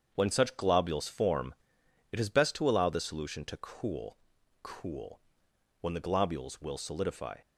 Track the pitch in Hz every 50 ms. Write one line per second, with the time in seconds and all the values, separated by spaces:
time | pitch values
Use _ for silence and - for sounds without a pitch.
0 | _ _ _ - 98 101 - - 131 123 - - 104 95 90 90 87 85 78 73
1 | - - - - 113 98 80 69 62 65 - _ _ _ _ _ _ _ _ _
2 | _ _ - 107 113 101 _ 139 151 - - - 156 139 113 98 90 87 78 82
3 | - - 78 78 76 73 - 82 76 - - - - - - - - 110 82 65
4 | 55 53 - _ _ _ _ _ _ _ _ _ - - - - - 95 76 67
5 | 53 - - _ _ _ _ _ _ _ _ _ _ _ _ _ - 85 85 85
6 | - 87 92 95 101 85 82 69 64 67 - - - 76 69 69 - - 76 82
7 | 95 87 - - 71 60 - - _ _ _